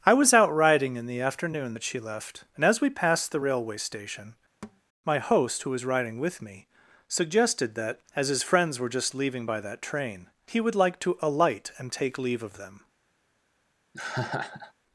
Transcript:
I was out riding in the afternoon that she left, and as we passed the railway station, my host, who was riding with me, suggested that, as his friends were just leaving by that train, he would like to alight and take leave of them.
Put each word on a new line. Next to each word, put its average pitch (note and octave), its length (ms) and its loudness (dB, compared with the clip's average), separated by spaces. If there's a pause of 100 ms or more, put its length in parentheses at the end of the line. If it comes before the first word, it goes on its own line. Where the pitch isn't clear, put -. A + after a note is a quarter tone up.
I G#3+ 120 8
was C4+ 180 6
out G#3+ 180 8
riding D3+ 440 4
in A#2+ 100 -6
the B2 160 -4
afternoon C3+ 540 -4
that A2+ 100 -10
she - 160 -6
left, A2 460 -10 (100)
and C#3+ 100 0
as A3 160 6
we C#4+ 80 2
passed E3 440 0
the D3+ 80 -2
railway B2 400 -2
station, G#2 560 -12 (680)
my D3+ 140 0
host, C3+ 460 2
who C#3 60 -4
was B2+ 140 -4
riding B2 360 -2
with E3+ 220 -6
me, G2+ 260 -18 (400)
suggested F3 680 0
that, A2+ 280 -6 (120)
as C#3 140 0
his C#3 160 -2
friends E3+ 340 2
were B2 120 -4
just B2+ 260 -4
leaving B2+ 320 -4
by A2 160 -4
that G2+ 180 -12
train, A2 460 -6 (200)
he A#3 140 -2
would A3 160 0
like F3+ 240 4
to F3 220 0
alight D3 560 2
and B2+ 120 -10
take C3 280 -4
leave B2 240 -2
of G2+ 160 -12
them. G2 240 -18 (2250)